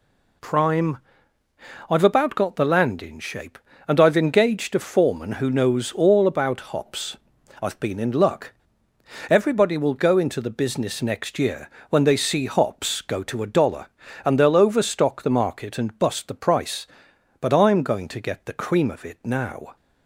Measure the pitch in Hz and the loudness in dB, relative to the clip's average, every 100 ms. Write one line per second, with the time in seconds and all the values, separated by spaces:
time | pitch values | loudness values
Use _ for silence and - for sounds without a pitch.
0 | _ _ _ _ - 151 156 160 165 135 | _ _ _ _ -2 0 2 0 -2 -4
1 | _ _ _ _ _ _ - - - 160 | _ _ _ _ _ _ -20 -20 -2 2
2 | 196 - 202 - 190 - 143 170 156 90 | 4 2 0 -2 -4 0 2 2 2 -2
3 | 80 78 - - 82 - _ _ - 151 | -12 -14 -12 -12 -14 -20 _ _ 0 6
4 | 160 160 156 202 233 214 - 185 - - | 6 6 4 4 2 0 -4 -6 0 2
5 | 156 87 95 104 131 131 127 123 120 - | 2 0 -8 -4 0 2 2 2 -2 2
6 | 170 208 190 156 135 127 - - - - | 4 4 4 0 -2 -4 -6 -10 -10 -12
7 | - - _ _ _ - 104 - 113 95 | -12 -14 _ _ _ -10 -8 -6 -6 -4
8 | 117 131 185 - - _ _ _ _ _ | -4 0 0 -2 -16 _ _ _ _ _
9 | _ - - 190 294 233 196 160 147 131 | _ -20 0 2 2 0 0 2 -2 0
10 | 170 185 156 - 120 110 135 - 104 - | 2 2 0 -4 -8 -4 -4 -4 -6 -6
11 | 117 104 - - 127 82 - - - 151 | -6 -6 -8 -4 -4 -4 -14 -20 -2 2
12 | 143 135 - 156 127 - - - - - | 4 2 0 -4 -2 0 0 -2 -8 -8
13 | - 98 98 117 107 165 139 73 - _ | -6 -8 -6 -8 -2 2 2 -2 -16 _
14 | - - 143 135 147 165 208 220 - - | -20 -6 0 4 4 6 4 2 -2 0
15 | 139 - 139 127 101 - 104 - 113 - | -2 -2 -2 0 0 -4 -12 -6 -6 -2
16 | 160 - - - - 165 - - - _ | -2 -2 -12 -4 0 0 -2 -12 -14 _
17 | _ _ _ _ 127 147 208 196 131 104 | _ _ _ _ 0 4 4 4 0 -4
18 | 90 113 107 90 - - - 175 139 - | -6 -10 -8 -8 -10 -12 -2 0 0 -4
19 | - - 117 127 117 - - - _ _ | -16 -12 -6 -4 -6 -10 -18 -20 _ _